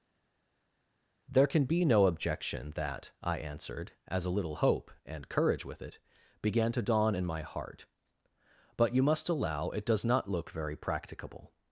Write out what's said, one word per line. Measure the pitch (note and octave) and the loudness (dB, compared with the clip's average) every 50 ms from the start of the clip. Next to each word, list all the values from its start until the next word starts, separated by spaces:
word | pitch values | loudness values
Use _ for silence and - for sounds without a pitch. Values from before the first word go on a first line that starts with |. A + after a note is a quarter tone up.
| _ _ _ _ _ _ _ _ _ _ _ _ _ _ _ _ _ _ _ _ _ _ _ _ _ - | _ _ _ _ _ _ _ _ _ _ _ _ _ _ _ _ _ _ _ _ _ _ _ _ _ 2
"There | - C3 C#3+ | 4 4 4
can | C#3 - D#3 C#3 | 6 4 2 2
be | B2+ E3 F3 F3 | 4 2 2 4
no | D3+ A#2 G#2 G2 | 6 6 6 6
objection | F#2 E2+ - - E2 D#2 - - - - B1+ B1+ D2+ | 6 4 0 -2 -2 -2 -2 -4 -6 -6 -6 -6 -6
that," | D2 - D2+ C#2+ C#2 - - - _ _ | -4 -4 -4 -4 -4 -8 -10 -16 _ _
I | - F2 E2+ C2+ | -4 -4 -2 -2
answered, | B1+ D2+ D2+ D#2 - - - E2 E2+ - _ _ _ | -4 -8 -8 -8 -8 -8 -6 -8 -8 -10 _ _ _
as | - F2+ F#2+ F2 | -2 -2 0 0
a | F2+ | 2
little | F2+ G2+ F2+ D#2+ D#2 | 0 0 0 -2 -2
hope, | - C3+ C3+ F#2 C#2+ - - - _ _ | 2 2 2 2 2 -2 -12 -20 _ _
and | B1+ D#2 D#2 - _ | -10 -10 -10 -8 _
courage | - - E3 D3+ E2+ D2+ - | -2 0 2 2 0 0 -4
with | C2+ C2+ - | -10 -10 -10
it, | - D2 - - _ _ _ _ _ _ _ _ | -10 -12 -12 -16 _ _ _ _ _ _ _ _
began | - G#2+ F#2+ A2+ A2+ A#2 | -2 0 2 2 2 2
to | A#2 B2+ | 0 -2
dawn | G#2 A#2 A2+ G#2+ G#2+ A2 G#2 | 0 2 2 4 4 2 2
in | F2+ F2+ | 0 -2
my | F2 D#2+ D#2+ | -2 -2 -4
heart. | D#2 - - D#2 - - - - - _ _ _ _ _ _ _ _ _ _ _ _ _ _ _ _ _ _ | -6 -6 -8 -8 -8 -8 -12 -18 -20 _ _ _ _ _ _ _ _ _ _ _ _ _ _ _ _ _ _
"But | - A#2 G#2+ | 2 2 4
you | A#2 B2+ | 4 2
must | C3 D3 D#3 - - - | 4 4 2 0 0 -2
allow | E3+ D3 G#2 D#2+ D2+ D2 D#2+ E2 | -2 0 0 -2 -2 -2 -2 -2
it | - A2 - | -4 -4 0
does | - A2 G#2 - | 0 0 2 2
not | A#2 B2 C3 - G2 | 2 2 2 0 0
look | G2 E2+ E2 - | -2 -2 -2 -4
very | - E2 D#2 D2+ D2+ | -6 -6 -4 -4 -6
practicable." | - - - D#2+ D2 - - - - - - - D2 D#2 - _ _ _ _ | -6 -4 -4 -4 -4 -4 -8 -12 -12 -12 -12 -12 -14 -18 -20 _ _ _ _